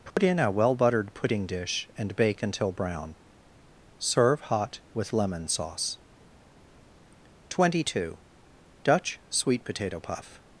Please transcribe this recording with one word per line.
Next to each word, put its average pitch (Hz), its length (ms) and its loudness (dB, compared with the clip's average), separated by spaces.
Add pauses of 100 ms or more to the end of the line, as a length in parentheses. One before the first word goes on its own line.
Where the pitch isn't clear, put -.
Put - 200 0
in 180 160 2
a 117 120 4
well 110 240 4
buttered 120 380 2
pudding 101 340 -2
dish 90 500 -6
and 101 180 -4
bake 107 280 2
until 101 280 -2
brown. 82 460 -6 (800)
Serve 131 440 2
hot - 400 -2 (120)
with - 200 -4
lemon 95 340 0
sauce. - 520 -4 (1500)
Twenty 175 420 2
two. 85 280 -4 (640)
Dutch - 460 2
Sweet - 340 0
Potato 92 360 -4
Puff. - 420 -12 (180)